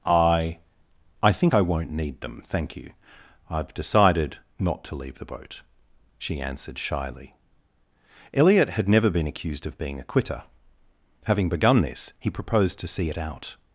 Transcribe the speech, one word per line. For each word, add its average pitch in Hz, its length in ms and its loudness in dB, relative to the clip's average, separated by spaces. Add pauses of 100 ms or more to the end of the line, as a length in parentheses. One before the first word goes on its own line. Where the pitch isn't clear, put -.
"I 85 540 2 (640)
I 107 80 6
think 170 240 2
I 107 80 4
won't 82 300 0
need 76 300 -6
them, 60 240 -12
thank 82 320 -4
you. - 160 -14 (560)
I've 80 240 -4
decided 82 640 2 (200)
not 87 260 -2
to - 100 -10
leave 67 240 -12
the - 80 -14
boat," - 360 -16 (560)
she 76 240 -6
answered 67 360 -8
shyly. 67 580 -8 (960)
Elliot 175 380 6
had 101 160 0
never 107 220 6
been 82 180 2
accused 73 380 -6
of 76 120 -8
being 69 220 -8
a 67 40 -14
quitter. - 400 -2 (800)
Having 101 240 2
begun 110 320 4
this, - 380 -4
he - 100 -4
proposed 98 500 0
to - 80 -6
see 87 220 -2
it 78 100 -6
out. 78 380 -10 (200)